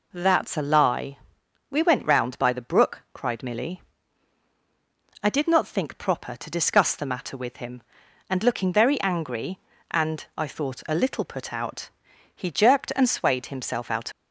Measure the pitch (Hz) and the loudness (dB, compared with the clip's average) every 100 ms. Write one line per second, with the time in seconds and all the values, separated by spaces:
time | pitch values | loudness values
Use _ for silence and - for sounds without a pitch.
0 | _ 175 180 185 - - 143 151 135 127 | _ -2 2 2 0 -4 4 4 4 2
1 | 131 139 - _ _ _ _ 285 320 220 | -6 -12 -20 _ _ _ _ 0 2 2
2 | - 143 120 - 127 123 117 180 240 - | 4 2 2 0 0 0 0 4 4 0
3 | _ - 131 117 127 117 139 185 _ _ | _ -6 -4 -4 -6 -6 -6 -8 _ _
4 | _ _ _ _ _ _ _ _ _ _ | _ _ _ _ _ _ _ _ _ _
5 | _ - 208 269 302 - - - 156 - | _ -4 0 0 2 2 2 -4 -6 -6
6 | - 175 - 117 - 170 - 214 170 - | -2 -2 -4 -12 -6 -4 2 2 2 -2
7 | 135 127 - 127 123 - 123 123 _ _ | -4 -6 -8 -8 -8 -8 -10 -12 _ _
8 | _ _ _ 185 226 - 185 190 247 285 | _ _ _ 2 2 2 0 4 2 2
9 | 190 175 156 117 139 190 _ _ _ 165 | 0 -2 -2 -4 -4 -8 _ _ _ -2
10 | 160 156 - - 151 - 139 131 - 160 | -2 -2 -8 -6 -6 -4 -6 -6 -4 0
11 | 254 - 185 131 - 117 117 - - _ | 0 -2 -6 -8 -8 -6 -6 -8 -16 _
12 | _ _ _ _ 180 - 220 269 - - | _ _ _ _ -6 4 6 4 0 0
13 | 254 - 156 127 - 135 - 120 - 113 | 0 2 0 0 -4 -8 -4 -6 -4 -6
14 | - - _ | -6 -16 _